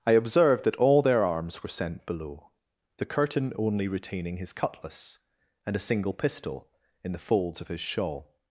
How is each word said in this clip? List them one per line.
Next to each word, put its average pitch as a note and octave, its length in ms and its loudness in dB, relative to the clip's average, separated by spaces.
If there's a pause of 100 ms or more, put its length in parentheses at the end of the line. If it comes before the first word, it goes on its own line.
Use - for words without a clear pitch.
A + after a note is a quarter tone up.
I A2+ 80 6
observed A#2+ 500 4
that A2 140 2
all C#3 240 6
their B2+ 220 4
arms E2+ 380 -2
were - 80 -8
sent - 360 -4
below, D#2 460 -8 (460)
the - 80 -4
curtain C#3+ 500 -2
only G#2 320 0
retaining F#2 500 -4
his F2 160 -4
cutlass - 680 -6 (460)
and G#2 100 -4
a G2+ 40 -2
single G2 340 0
pistol - 580 -4 (320)
in F#2 80 -6
the F2 80 -8
folds F2+ 420 -2
of E2+ 60 -12
his E2+ 120 -8
shawl. D2+ 560 -6 (160)